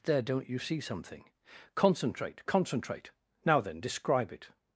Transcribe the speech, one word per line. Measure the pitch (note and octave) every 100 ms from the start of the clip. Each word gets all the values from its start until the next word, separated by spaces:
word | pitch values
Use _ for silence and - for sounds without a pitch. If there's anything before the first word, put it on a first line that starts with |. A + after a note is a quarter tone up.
There | - D3
don't | A#2 C3 B2+
you | B2
see | - D#3+
something? | - F#2+ - D2 - _ _ - -
Concentrate | - G3 F3 C3 - E2+ -
concentrate. | - F#3+ F3+ C3 - D2 - _ _ _
Now | E3 D3
then | G2 D#2+
describe | B2 - - C3 A2+
it." | A2 - _ _